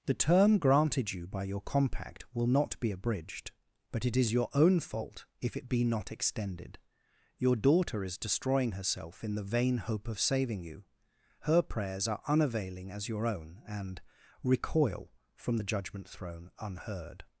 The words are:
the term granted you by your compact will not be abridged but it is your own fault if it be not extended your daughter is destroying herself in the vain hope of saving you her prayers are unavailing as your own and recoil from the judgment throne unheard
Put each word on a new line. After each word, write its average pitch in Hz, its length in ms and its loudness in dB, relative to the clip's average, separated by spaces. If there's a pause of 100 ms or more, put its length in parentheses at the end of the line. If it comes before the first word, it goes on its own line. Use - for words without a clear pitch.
the 139 80 0
term 196 420 6
granted 135 560 4
you 87 140 -8
by 98 160 -4
your 98 180 -4
compact - 720 0
will 120 140 0
not 139 320 2
be 113 120 0
abridged 95 600 -4 (400)
but - 120 -2
it 120 140 0
is 117 160 2
your 120 220 0
own 170 240 6
fault - 460 -8 (160)
if 120 140 -2
it 123 140 -8
be 120 140 2
not 113 280 0
extended 95 680 -6 (580)
your 127 180 4
daughter 127 480 2
is 92 140 -6
destroying 131 540 0
herself 92 520 -6
in 107 120 -2
the 104 80 -2
vain 120 340 2
hope 110 300 -2
of 113 120 -4
saving 120 440 0
you 82 220 -12 (560)
her 165 200 4
prayers 98 460 -4
are 110 220 -4
unavailing 104 640 0
as 101 180 -6
your 113 180 -2
own 85 400 -4
and 98 340 -6 (400)
recoil 127 680 0 (240)
from 120 220 -2
the 107 100 0
judgment 98 440 -6
throne 85 420 -10 (100)
unheard 92 640 -8 (160)